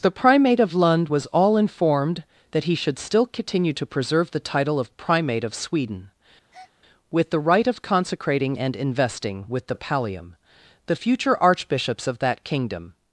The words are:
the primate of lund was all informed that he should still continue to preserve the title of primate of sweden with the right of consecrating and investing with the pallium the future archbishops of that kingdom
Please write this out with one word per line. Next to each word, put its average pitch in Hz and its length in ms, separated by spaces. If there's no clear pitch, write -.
the 185 100
primate 262 480
of 190 140
lund 170 360
was 147 200
all 196 300
informed 165 680
that 156 120
he 170 120
should 143 220
still 233 280
continue 180 460
to 143 140
preserve 151 440
the 156 80
title 143 400
of - 180
primate 147 460
of 110 100
sweden 107 580
with 165 180
the 165 80
right 170 300
of 240 140
consecrating 143 760
and 131 180
investing 117 760
with 123 180
the 98 80
pallium 95 600
the 170 80
future 240 440
archbishops 151 680
of 123 120
that 127 260
kingdom 95 480